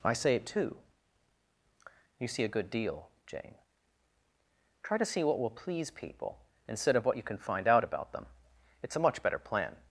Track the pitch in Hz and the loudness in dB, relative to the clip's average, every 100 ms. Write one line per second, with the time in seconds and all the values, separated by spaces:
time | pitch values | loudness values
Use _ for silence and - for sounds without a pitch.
0 | 95 120 147 120 113 214 147 - _ _ | 2 2 2 2 0 -2 -2 -4 _ _
1 | _ _ _ _ _ _ _ _ - _ | _ _ _ _ _ _ _ _ -20 _
2 | _ _ 120 - 107 110 98 113 107 76 | _ _ -6 -2 0 0 -2 -2 -2 -4
3 | - _ - 73 - - _ _ _ _ | -12 _ -14 -12 -12 -20 _ _ _ _
4 | _ _ _ _ _ _ _ _ - 214 | _ _ _ _ _ _ _ _ -4 0
5 | 220 190 151 135 117 113 - 170 156 - | 0 2 2 2 0 -4 -6 -4 -4 -8
6 | 78 - - - _ _ - 110 - 123 | -14 -8 -10 -10 _ _ -10 0 4 4
7 | 117 117 - 104 - 95 95 117 - 69 | 2 -2 -4 -6 -2 2 6 6 6 -4
8 | - - 52 - _ _ _ _ - 160 | -6 -10 -12 -20 _ _ _ _ -6 2
9 | 165 - - - - 107 73 - - | 2 2 -2 -2 -2 -2 -2 -6 -20